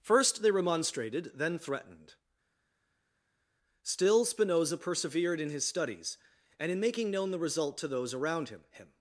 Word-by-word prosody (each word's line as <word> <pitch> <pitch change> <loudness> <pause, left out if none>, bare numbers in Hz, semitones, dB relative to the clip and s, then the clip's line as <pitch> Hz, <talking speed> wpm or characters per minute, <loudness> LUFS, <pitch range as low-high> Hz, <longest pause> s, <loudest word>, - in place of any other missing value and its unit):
First 235 0 +5
they 215 -1 +6
remonstrated, 170 - -1
then 160 +5 -2
threatened; 90 - -9 1.7
still 215 +6 +4
Spinoza 175 -8 +2
persevered 175 -1 -1
in 150 -1 -3
his 145 -2 -2
studies, 85 -11 -3 0.4
and 155 +4 -2
in 185 - -2
making 230 -2 0
known 195 -1 -1
the 185 - -3
result 155 -3 -1
to 160 - -4
those 125 -2 -3
around 150 +1 -2
him 105 - -17
him. - - -21
165 Hz, 145 wpm, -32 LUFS, 145-190 Hz, 1.7 s, they